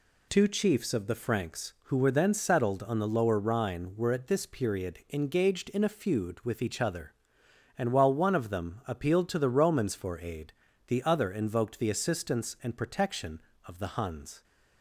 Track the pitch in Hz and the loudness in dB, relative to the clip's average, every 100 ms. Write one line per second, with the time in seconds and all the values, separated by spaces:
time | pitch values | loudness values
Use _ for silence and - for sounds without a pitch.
0 | _ _ _ 196 202 - 202 123 - 120 | _ _ _ 4 4 2 2 2 0 -4
1 | 101 113 - 107 82 - - _ - 135 | -2 -6 0 0 -2 -10 -14 _ -4 2
2 | 135 131 190 202 - 170 110 95 104 113 | 4 4 2 0 2 2 2 0 -2 -2
3 | 107 113 117 107 104 117 104 87 90 101 | 0 2 4 4 2 0 0 -4 -8 -4
4 | 120 127 131 196 - - 123 98 90 - | -2 -2 -2 -4 -4 -4 -2 0 -4 -8
5 | _ 143 143 175 190 185 - 202 208 - | _ -4 -2 2 2 0 -4 -2 -2 -2
6 | 208 127 87 87 120 110 117 - 117 87 | 0 0 0 -6 -6 -2 -4 -2 -2 -2
7 | 76 _ _ _ _ _ _ - 123 131 | -12 _ _ _ _ _ _ -4 2 6
8 | 135 135 190 180 110 95 85 104 - 123 | 6 4 2 2 0 -4 -4 -8 -10 -2
9 | 147 175 175 175 135 127 165 151 101 - | 2 2 2 0 2 4 4 4 0 -4
10 | 92 85 85 80 78 _ _ _ _ 123 | -6 -6 -8 -10 -14 _ _ _ _ -2
11 | 156 165 98 104 107 113 107 - 110 107 | 2 0 0 0 0 0 0 0 -2 0
12 | - 165 - 123 - - 120 - 110 - | -2 -4 -2 -2 -2 -6 -8 -4 -6 -2
13 | 196 - 85 80 - _ - 87 98 - | -2 -2 -10 -12 -16 _ -18 -8 -6 -4
14 | 98 78 69 - _ _ _ _ | -6 -6 -14 -20 _ _ _ _